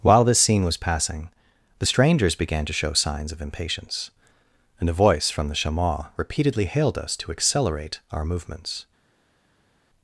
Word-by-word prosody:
While 120 Hz, +1 st, +8 dB
this 120 Hz, -1 st, +5 dB
scene 105 Hz, -3 st, +6 dB
was 85 Hz, -1 st, 0 dB
passing, 80 Hz, -1 st, -3 dB, 0.5 s
the -, -, -4 dB
strangers 130 Hz, -, +4 dB
began 80 Hz, -2 st, -3 dB
to -, -, -6 dB
show -, -, -2 dB
signs 75 Hz, +1 st, 0 dB
of 80 Hz, -, -13 dB
impatience, 75 Hz, -, -6 dB, 0.7 s
and 85 Hz, -, -1 dB
a 85 Hz, 0 st, -3 dB
voice 100 Hz, -7 st, +4 dB
from 80 Hz, -2 st, -4 dB
the 75 Hz, -, -7 dB
Chamois 85 Hz, 0 st, -1 dB
repeatedly 140 Hz, -9 st, -1 dB
hailed 145 Hz, -, 0 dB
us -, -, -4 dB
to -, -, -8 dB
accelerate 75 Hz, 0 st, 0 dB
our 75 Hz, -, -5 dB
movements. 85 Hz, +1 st, -7 dB
85 Hz, 155 wpm, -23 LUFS, 75-105 Hz, 0.7 s, While